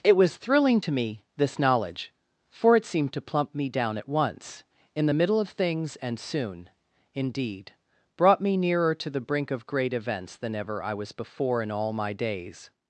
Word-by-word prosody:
It 210 Hz, -, +9 dB
was 185 Hz, -3 st, +5 dB
thrilling 265 Hz, -2 st, +4 dB
to 170 Hz, -6 st, -3 dB
me, 110 Hz, -5 st, -3 dB
this 145 Hz, -1 st, 0 dB
knowledge, 120 Hz, -, +1 dB, 0.4 s
for 230 Hz, 0 st, +6 dB
it 225 Hz, -, +1 dB
seemed 155 Hz, -, -1 dB
to -, -, -5 dB
plump 145 Hz, -3 st, -2 dB
me 145 Hz, -2 st, -3 dB
down 120 Hz, -4 st, -1 dB
at 105 Hz, -, -8 dB
once 145 Hz, -4 st, -2 dB, 0.3 s
in 155 Hz, 0 st, +1 dB
the 145 Hz, -, +3 dB
middle 175 Hz, +9 st, +3 dB
of 205 Hz, -3 st, -2 dB
things 160 Hz, -5 st, -2 dB
and 120 Hz, -3 st, -6 dB
soon, 100 Hz, -, -6 dB, 0.4 s
indeed, 125 Hz, -7 st, -5 dB, 0.4 s
brought 190 Hz, +2 st, +7 dB
me 195 Hz, -1 st, +2 dB
nearer 175 Hz, -3 st, +3 dB
to 155 Hz, -1 st, -6 dB
the 140 Hz, -2 st, -4 dB
brink 145 Hz, +2 st, -2 dB
of 125 Hz, -3 st, -4 dB
great 130 Hz, -2 st, -1 dB
events 105 Hz, -6 st, -5 dB
than 115 Hz, -2 st, -6 dB
ever 105 Hz, 0 st, -5 dB
I 110 Hz, -, -3 dB
was 105 Hz, +1 st, -8 dB
before 120 Hz, 0 st, -3 dB
in 105 Hz, -1 st, -5 dB
all 110 Hz, +1 st, -2 dB
my 105 Hz, -1 st, -3 dB
days. 100 Hz, -4 st, -6 dB
135 Hz, 195 wpm, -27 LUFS, 110-160 Hz, 0.4 s, It